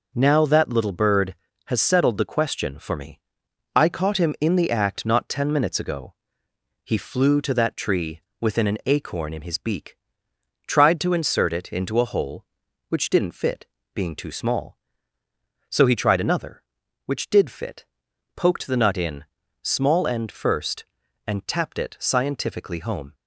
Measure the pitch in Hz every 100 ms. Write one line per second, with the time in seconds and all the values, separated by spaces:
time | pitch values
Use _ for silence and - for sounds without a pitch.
0 | _ 117 135 151 151 156 - 117 107 90
1 | 107 101 92 - _ _ - 123 - 180
2 | 143 107 104 - 156 - 73 69 - 80
3 | 71 71 _ _ _ _ _ 127 160 -
4 | 190 202 165 - 156 180 170 113 101 -
5 | 113 117 - - 143 147 101 - 85 71
6 | 64 _ _ _ _ _ _ _ - 107
7 | - 127 139 147 139 117 117 - - 95
8 | 82 80 _ _ 113 117 104 104 - 143
9 | - 90 76 78 80 - 113 92 - _
10 | _ _ _ _ _ _ - - 147 165
11 | 180 175 156 - 90 85 - 92 92 113
12 | 120 90 69 76 _ _ _ _ _ 160
13 | - 180 95 - 151 - - _ _ -
14 | 87 73 82 - 113 117 78 _ _ _
15 | _ _ _ _ _ _ _ - 127 120
16 | 113 92 104 175 - - _ _ _ _
17 | - 139 - 208 147 - - - _ _
18 | _ _ _ - 180 175 - 127 107 92
19 | 85 71 - _ _ _ - - 135 170
20 | 165 117 113 - 123 78 - - - _
21 | _ _ - 101 - 170 165 - - -
22 | - 127 139 143 117 110 - 85 90 90
23 | 69 _